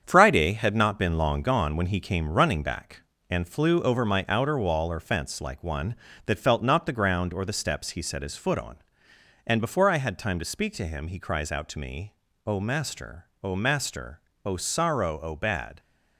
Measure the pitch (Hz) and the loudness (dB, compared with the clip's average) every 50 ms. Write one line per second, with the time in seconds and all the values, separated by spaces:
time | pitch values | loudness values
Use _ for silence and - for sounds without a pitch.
0 | _ - - 175 208 220 147 87 76 85 104 110 - 107 101 113 107 107 92 - | _ 6 8 8 8 10 8 6 4 4 2 2 0 0 4 4 4 4 4 2
1 | 98 87 82 80 80 76 73 71 69 127 131 117 82 73 76 80 87 90 101 92 | 0 2 4 2 2 2 2 0 0 0 0 2 0 0 0 0 0 0 0 -2
2 | - - 98 85 80 76 82 117 160 165 101 76 69 69 58 50 - _ - - | -2 -2 -2 0 0 0 4 4 4 4 2 -2 -2 -4 -6 -6 -10 _ -20 -20
3 | _ _ _ _ _ _ 90 87 87 - - - 151 165 170 170 - 127 120 123 | _ _ _ _ _ _ -2 -2 -2 -2 -2 0 2 2 2 4 2 2 2 2
4 | 120 104 98 95 92 - 101 113 135 147 151 135 104 87 80 78 80 85 85 78 | 2 2 2 0 2 0 0 0 2 0 0 0 0 2 2 2 0 -2 -4 -6
5 | - - 113 85 67 - - - - 67 64 - - 85 78 71 73 104 120 - | -4 -2 -2 -2 -2 -6 -8 -8 -8 -10 -10 -8 -6 -4 -4 -2 -4 -4 -6 -8
6 | - - - - - - 107 - - 131 120 101 104 127 147 170 - 175 135 110 | -14 -20 -20 -10 -4 -4 -4 0 4 2 2 4 4 2 2 2 2 -2 -2 0
7 | 101 95 92 87 90 90 90 92 95 92 104 - - 87 73 71 - - - 87 | 2 2 2 2 0 -2 -2 -4 -4 -4 -4 -4 -2 -2 -2 -2 -6 -8 -8 -8
8 | 80 - - 69 69 73 - - - 190 170 80 58 57 - - _ _ _ _ | -6 -6 -6 -6 -6 -8 -10 -6 -4 -2 -2 -2 -4 -8 -16 -18 _ _ _ _
9 | _ _ - _ _ _ _ _ _ - 117 113 110 - - 185 190 202 180 151 | _ _ -20 _ _ _ _ _ _ 0 0 0 0 0 2 4 4 4 4 2
10 | 131 117 92 - - 104 90 85 82 - - - 208 214 - - 104 80 80 71 | 0 -2 -6 -4 -4 -2 -2 -2 -4 -6 -4 -4 -4 -4 -4 -6 -6 -6 -6 -6
11 | 78 82 101 90 - - 87 76 76 - 80 71 76 - - 78 69 62 65 73 | -6 -8 -8 -10 -6 -4 -4 -4 -2 -4 -4 -6 -6 -8 -10 -8 -8 -8 -8 -10
12 | 98 104 _ _ _ _ _ _ _ 107 104 95 98 113 131 143 131 - - - | -10 -12 _ _ _ _ _ _ _ -4 -2 -2 -2 -2 -2 -2 -4 -6 -8 -10
13 | - 55 - 87 - _ _ _ - 98 92 95 107 131 147 139 - - - 73 | -14 -14 -14 -18 -20 _ _ _ -6 -4 -4 0 0 0 0 0 -4 -6 -8 -10
14 | 60 60 80 _ _ _ _ _ _ 104 92 87 - - - - 170 170 151 123 | -12 -12 -16 _ _ _ _ _ _ -4 -4 -4 -4 -4 -2 0 0 0 0 0
15 | 95 82 78 76 76 80 78 80 - 110 98 71 57 55 - - _ _ _ _ | 0 -2 -2 -4 -6 -8 -6 -4 -2 -2 -2 -2 -6 -10 -16 -20 _ _ _ _
16 | _ _ _ | _ _ _